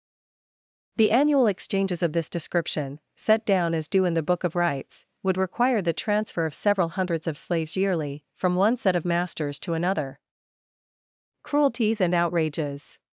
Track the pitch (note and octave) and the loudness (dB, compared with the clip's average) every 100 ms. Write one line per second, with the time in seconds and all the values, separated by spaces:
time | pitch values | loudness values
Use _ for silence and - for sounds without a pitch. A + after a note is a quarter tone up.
0 | _ _ _ _ _ _ _ _ _ - | _ _ _ _ _ _ _ _ _ 2
1 | A3 B3 D4 C#4+ A#3 G3 - G3 G3 F3 | 4 4 4 4 2 0 -2 0 0 0
2 | E3+ E3 D#3+ E3+ - F3 - D#3+ C#3 C#3+ | 0 0 -2 -6 -2 -2 -2 -4 -4 -8
3 | _ - - A3 - F#3+ E3+ E3 D#3 F#3+ | _ -8 0 0 2 2 2 -2 0 2
4 | F#3 E3 D3+ F3 E3+ F3 F3 C#3 - - | 2 0 0 0 0 0 0 -2 -8 -16
5 | - _ F#3+ F3+ F#3 - B3+ A#3+ E3+ D#3+ | -18 _ -2 0 -2 0 0 2 0 -2
6 | - G#3 G#3+ - D#3+ - G#3 G3+ E3 F#3+ | 0 -2 -2 -2 -4 0 0 2 0 0
7 | F3+ E3 - D3+ - E3+ D#3 F#3 G3 E3+ | -2 -2 -2 -6 -2 -2 0 0 0 0
8 | D3 C#3+ _ _ F3+ F3+ G3+ B3 G3 F3+ | -2 -6 _ _ 0 2 2 2 0 0
9 | E3+ E3+ F3+ - D3 C#3+ - E3 F3 F#3+ | 0 -2 -2 -4 -4 -4 -4 -2 0 -2
10 | C#3 C3+ _ _ _ _ _ _ _ _ | -4 -10 _ _ _ _ _ _ _ _
11 | _ _ _ _ - D4 C#4+ A#3 G#3+ A3 | _ _ _ _ -2 2 2 2 0 2
12 | F3 F3 F3 E3+ D#3 D3 D3 C#3+ - - | 2 2 2 2 0 0 -4 -4 -12 -16
13 | _ | _